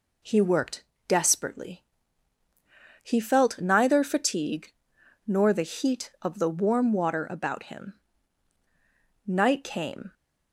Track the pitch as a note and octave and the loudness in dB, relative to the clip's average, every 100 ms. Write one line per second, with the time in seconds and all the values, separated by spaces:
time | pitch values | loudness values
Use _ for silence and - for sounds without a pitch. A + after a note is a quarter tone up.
0 | _ _ - G#3+ F#3 F3 - - _ _ | _ _ 0 2 4 2 0 -10 _ _
1 | - F3+ E3 - - - - F3+ _ _ | 0 2 2 0 -4 -10 -14 -16 _ _
2 | _ _ _ _ _ _ _ _ - _ | _ _ _ _ _ _ _ _ -20 _
3 | - A#3 A3 C4+ A#3+ - F3+ G3 B3+ C#4+ | -2 -2 2 2 2 0 2 4 4 2
4 | C#4 D4 - F3+ D3+ D#3 - _ _ _ | 2 -2 -2 -4 -4 -6 -10 _ _ _
5 | _ _ - F#3+ G#3 G3+ D#3+ - C4+ B3+ | _ _ -2 2 4 2 -4 -4 -2 -2
6 | - _ F3+ G3 E3 E3 G3+ A#3+ B3 G#3 | -8 _ -8 -2 -4 0 0 2 2 2
7 | E3+ D#3+ - E3 D3 C3+ - - G3+ - | 0 -2 -6 -6 -6 -6 -12 -16 -16 -18
8 | _ _ _ _ _ _ _ _ _ _ | _ _ _ _ _ _ _ _ _ _
9 | _ _ G3+ F#3 G#3+ C#4 - F#3+ D3+ - | _ _ -4 2 2 2 -4 -8 -8 -10
10 | - _ _ _ _ | -16 _ _ _ _